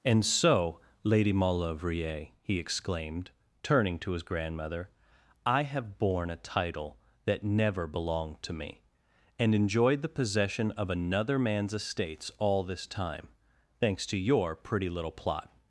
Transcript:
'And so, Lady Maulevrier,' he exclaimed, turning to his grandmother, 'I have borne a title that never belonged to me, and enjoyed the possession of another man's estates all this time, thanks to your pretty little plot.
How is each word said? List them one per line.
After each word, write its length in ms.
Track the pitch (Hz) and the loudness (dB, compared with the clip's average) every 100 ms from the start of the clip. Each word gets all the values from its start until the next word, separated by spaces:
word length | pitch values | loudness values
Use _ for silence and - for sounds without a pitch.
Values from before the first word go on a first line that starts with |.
'And 220 | 131 113 | 6 4
so, 540 | 101 - 170 113 85 - - _ | 4 4 4 4 2 -4 -20 _
Lady 300 | 107 110 104 | 4 4 6
Maulevrier,' 960 | 98 92 90 85 78 85 85 80 78 78 _ | 4 2 2 -2 -2 -2 -2 -4 -6 -10 _
he 160 | - 90 | -4 -2
exclaimed, 720 | 80 - - 85 78 82 92 _ _ _ | -2 -6 -4 -4 -4 -6 -8 _ _ _
turning 380 | - 143 101 85 | 2 2 4 -2
to 120 | - | -4
his 120 | 87 | -4
grandmother, 640 | - 85 80 80 78 85 87 _ _ _ _ _ | -4 -4 -4 -6 -6 -6 -8 _ _ _ _ _
'I 180 | 123 131 | 0 0
have 360 | 143 139 113 98 | 0 -4 -6 0
borne 320 | 104 90 85 | 0 2 -2
a 60 | 85 | -6
title 600 | - 101 87 78 76 - _ _ | -4 -2 -2 -4 -10 -12 _ _
that 180 | - 101 | -2 -2
never 420 | 104 104 107 92 | 0 2 2 0
belonged 560 | 82 85 85 82 80 76 | -4 -4 -2 -2 -4 -10
to 120 | - | -10
me, 280 | 80 73 - _ _ _ _ _ - | -8 -8 -12 _ _ _ _ _ 0
and 160 | 113 | 4
enjoyed 480 | 107 104 110 120 143 | 4 4 4 4 4
the 80 | 156 | -2
possession 640 | - 117 104 101 - 107 | -4 0 0 0 0 -2
of 180 | - 95 | -2 -2
another 480 | 90 87 95 110 139 | -2 0 0 0 0
man's 360 | 120 104 101 | 2 0 -2
estates 580 | 107 - - 85 78 - - | -4 -6 -4 -4 -6 -14 -2
all 240 | 104 98 | 2 2
this 240 | 90 90 - | 0 -8 -8
time, 400 | - 87 73 - _ _ _ _ _ | -6 -6 -6 -14 _ _ _ _ _
thanks 280 | 113 98 - | 0 0 -4
to 100 | 101 | -2
your 380 | 95 139 85 | 2 2 2
pretty 340 | 80 - 104 92 | -6 -4 -2 -2
little 220 | 85 80 | -2 -6
plot. 400 | - 90 78 - _ _ | -4 -4 -4 -8 _ _